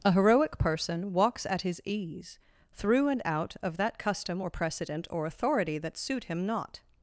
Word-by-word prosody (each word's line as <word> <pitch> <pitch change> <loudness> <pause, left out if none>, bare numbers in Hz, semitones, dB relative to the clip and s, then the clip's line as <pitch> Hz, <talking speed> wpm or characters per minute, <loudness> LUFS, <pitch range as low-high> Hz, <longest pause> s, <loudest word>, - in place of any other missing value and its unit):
A 200 -1 +6
heroic 225 - +6
person 170 +4 -1
walks 215 +8 +3
at 190 -2 -1
his 180 -2 -3
ease 195 -6 -6 0.3
through 245 +7 +3
and 275 -3 +1
out 165 0 -2
of 180 -4 -4
that 220 +4 -1
custom 190 -3 -2
or 185 -2 -3
precedent 165 -1 -4
or 165 -3 -2
authority 160 0 0
that 160 +1 -7
suit 265 -3 -3
him 175 +3 -3
not. 225 +1 -4
185 Hz, 180 wpm, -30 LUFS, 165-210 Hz, 0.3 s, A